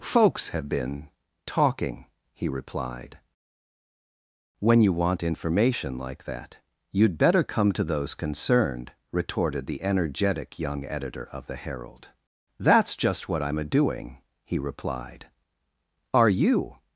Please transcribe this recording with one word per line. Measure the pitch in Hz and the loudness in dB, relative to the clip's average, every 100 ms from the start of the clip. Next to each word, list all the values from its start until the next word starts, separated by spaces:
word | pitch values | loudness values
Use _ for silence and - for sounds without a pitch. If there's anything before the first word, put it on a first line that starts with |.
"Folks | - 240 214 - - | 2 4 4 4 -4
have | 82 71 | -4 -2
been | 76 64 71 76 _ _ _ | -2 -2 -6 -10 _ _ _
talking," | - - 143 131 71 58 - _ _ | -6 2 2 2 -4 -6 -16 _ _
he | _ 82 | _ -4
replied. | 67 - 76 62 62 - - _ _ _ _ _ _ _ _ _ _ _ _ _ _ | -4 -6 -6 -6 -8 -14 -18 _ _ _ _ _ _ _ _ _ _ _ _ _ _
"When | 107 117 | 4 6
you | 104 | 6
want | 87 87 90 | 4 0 2
information | 85 80 82 87 123 120 71 64 | -2 -2 0 2 2 0 -6 -6
like | 65 67 | -8 -10
that | - 62 - - _ _ _ | -10 -10 -12 -20 _ _ _
you'd | 95 107 80 | 4 4 4
better | 143 190 | 4 4
come | - - 101 | 0 2 2
to | 95 | 2
those | 80 76 71 | 0 0 -2
concerned," | - 78 76 - 123 87 62 60 _ _ | -4 -4 -4 2 2 2 -2 -12 _ _
retorted | 87 - - 82 69 65 | -4 -2 -2 0 -2 -6
the | 73 | -4
energetic | 95 98 80 69 98 76 71 - | -2 0 -2 0 -2 -2 -8 -6
young | 76 73 | -4 -4
editor | 69 73 67 64 58 | -6 -6 -6 -8 -10
of | 69 65 | -10 -10
the | |
Herald. | 65 - 65 58 60 - _ _ _ _ _ | -10 -8 -8 -10 -16 -20 _ _ _ _ _
"That's | 117 226 - - | 4 4 4 0
just | 110 92 - | 0 0 -2
what | 82 | -2
I'm | 71 76 | 0 -2
a | |
doing," | 76 139 131 60 57 65 _ _ | 0 2 2 -2 -10 -16 _ _
he | _ 82 | _ -4
replied. | 69 67 - 64 62 62 - _ _ _ _ _ _ _ _ | -4 -6 -6 -6 -8 -16 -20 _ _ _ _ _ _ _ _
"Are | 127 113 | 4 4
you?" | 95 185 226 58 - _ | 4 2 2 -2 -12 _